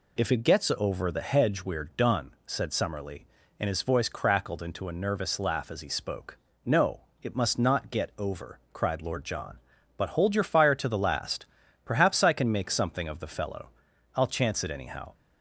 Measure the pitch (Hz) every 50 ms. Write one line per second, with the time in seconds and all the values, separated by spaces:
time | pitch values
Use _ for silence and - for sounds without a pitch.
0 | _ _ _ - 117 - 131 113 117 - 180 208 - - 135 - 107 101 95 90
1 | 92 90 82 80 - - 135 143 131 107 101 92 92 95 85 78 78 78 _ -
2 | 120 120 107 82 65 65 - _ _ - - - 95 78 - - 107 85 80 73
3 | 71 71 73 - - _ _ _ _ _ _ _ 104 101 95 - - - 131 123
4 | 113 - - - - 110 101 95 - - 85 82 85 85 82 - 95 90 85 87
5 | 95 101 101 95 95 - - - 98 92 80 76 73 - 82 76 78 71 - -
6 | - - 76 57 - - - _ _ _ _ _ _ 113 143 165 135 76 - -
7 | _ _ _ _ - 117 - 127 120 107 - - 120 127 139 127 - - - 110
8 | 92 - _ - 101 98 95 87 62 58 - _ _ _ _ - - 90 80 80
9 | 80 82 82 82 76 - 87 76 - 50 - - _ _ _ _ _ _ _ -
10 | 101 - - 156 180 214 202 214 190 - - 160 156 147 139 - - 123 110 98
11 | 101 90 78 64 - - - - - _ _ _ _ _ _ _ _ - 117 123
12 | 170 190 - - - 175 147 - 131 117 107 101 92 - - - 104 85 - 90
13 | 82 78 76 80 87 - - - 82 71 - - - - _ _ _ _ _ _
14 | _ _ _ - 131 - - - 131 113 101 - - 82 73 69 64 62 - -
15 | - - - _ _ _ _ _